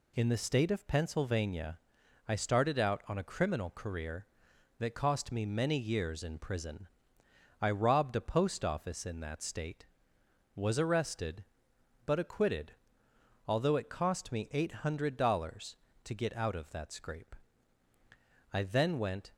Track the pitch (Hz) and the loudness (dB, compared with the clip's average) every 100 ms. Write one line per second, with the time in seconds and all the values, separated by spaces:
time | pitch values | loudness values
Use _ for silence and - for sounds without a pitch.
0 | _ - 117 117 - 127 170 202 - 143 | _ 0 2 2 2 2 4 0 0 0
1 | 160 156 131 117 104 87 78 80 _ _ | 2 0 2 2 2 -2 -6 -10 _ _
2 | _ _ - 110 - 127 151 135 104 101 | _ _ -2 -2 4 4 4 4 2 2
3 | - 101 92 - 185 156 87 - 110 90 | -2 -4 -4 0 0 2 -4 -6 -4 -4
4 | 80 82 - _ _ _ _ _ - - | -4 -6 -10 _ _ _ _ _ -4 0
5 | 143 143 - 117 104 104 135 151 107 110 | 0 0 -2 -4 -2 0 2 0 0 0
6 | 85 80 85 78 - 92 82 73 95 _ | 0 -4 -8 -8 -4 -4 -4 -10 -14 _
7 | _ _ _ _ - _ 107 101 113 143 | _ _ _ _ -20 _ -2 4 4 4
8 | 143 120 - 160 190 - 92 76 - 82 | 4 -2 0 2 2 0 -2 -2 -6 -6
9 | - 82 78 76 - - 80 - - _ | -6 -6 -8 -8 -6 -6 -6 -10 -20 _
10 | _ _ _ _ _ - 104 117 165 170 | _ _ _ _ _ -2 0 2 2 2
11 | 156 - 82 90 - _ _ _ _ _ | 0 -4 -6 -6 -16 _ _ _ _ _
12 | - 156 170 - 208 85 76 - _ _ | 0 0 0 0 2 2 -6 -16 _ _
13 | _ _ _ _ - 110 139 147 - - | _ _ _ _ -2 2 4 2 0 0
14 | 180 185 - 117 107 143 170 107 151 151 | 0 0 -2 -4 -2 -2 -2 -2 -2 0
15 | 147 127 123 98 82 - - - _ _ | -2 2 4 4 0 -10 -14 -16 _ _
16 | - 110 113 117 113 90 73 82 78 - | -10 -4 -4 0 -2 -2 -6 -10 -8 -10
17 | - 80 - - - _ _ _ _ _ | -10 -10 -12 -18 -20 _ _ _ _ _
18 | _ - _ _ _ 98 95 120 170 156 | _ -20 _ _ _ -4 0 2 2 2
19 | 101 95 - | 0 -2 -6